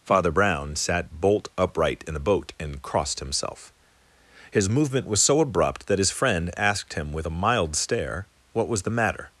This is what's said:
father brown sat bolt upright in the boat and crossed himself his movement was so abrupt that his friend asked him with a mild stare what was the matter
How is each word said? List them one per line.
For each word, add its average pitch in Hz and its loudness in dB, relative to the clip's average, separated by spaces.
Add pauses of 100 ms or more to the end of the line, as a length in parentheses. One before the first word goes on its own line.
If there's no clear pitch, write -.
father 90 4
brown 76 0
sat 85 -2
bolt 101 2
upright 82 0
in 80 -8
the 76 -6
boat - 0
and 73 -8
crossed - -4
himself - -6 (800)
his 98 2
movement 131 0
was 104 2
so 147 4
abrupt 85 0
that 98 2
his 95 2
friend 90 0
asked 101 0
him 76 -6
with 78 -4
a 82 -4
mild 87 0
stare 85 -4 (240)
what 110 0
was 107 -2
the - -4
matter 113 -2 (120)